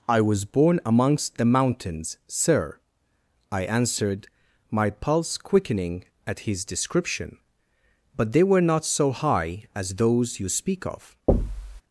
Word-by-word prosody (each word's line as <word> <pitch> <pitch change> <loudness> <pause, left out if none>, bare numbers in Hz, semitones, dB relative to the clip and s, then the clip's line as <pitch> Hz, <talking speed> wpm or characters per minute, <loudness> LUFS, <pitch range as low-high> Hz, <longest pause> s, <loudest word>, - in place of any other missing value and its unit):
"I 115 -2 +4
was 105 -2 +1
born 155 +11 +4
amongst 125 +6 +2
the 115 - +1
mountains, 115 -10 0
sir," - - +1 0.7
I 95 -2 -2
answered, 110 -2 -1 0.4
my 110 -1 +1
pulse 155 +10 -1
quickening 95 - -1 0.2
at - - -6
his 100 -4 -4
description, - - -3 0.8
"but 115 -2 -1
they 155 +8 +6
were 190 -1 +5
not 160 -2 +2
so 155 -3 +2
high 105 - -2
as 95 -1 -5
those 120 +3 +1
you 95 -2 -5
speak 190 - -2
of." - - -11
115 Hz, 130 wpm, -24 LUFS, 100-150 Hz, 0.8 s, they